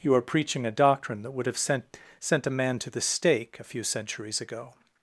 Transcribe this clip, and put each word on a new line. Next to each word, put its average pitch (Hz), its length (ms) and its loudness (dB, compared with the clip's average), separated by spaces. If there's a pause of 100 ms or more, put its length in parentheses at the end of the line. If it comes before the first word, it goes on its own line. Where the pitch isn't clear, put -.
You 139 140 6
are 123 60 6
preaching 143 440 -2
a 113 60 0
doctrine 135 500 2
that 120 100 -10
would 127 140 -4
have 123 140 -2
sent - 380 -2 (240)
sent - 260 0
a 135 40 0
man 131 280 0
to - 120 -8
the 117 100 -4
stake - 580 2
a 117 60 -16
few 117 180 -8
centuries 107 580 -6
ago. 117 340 -12 (280)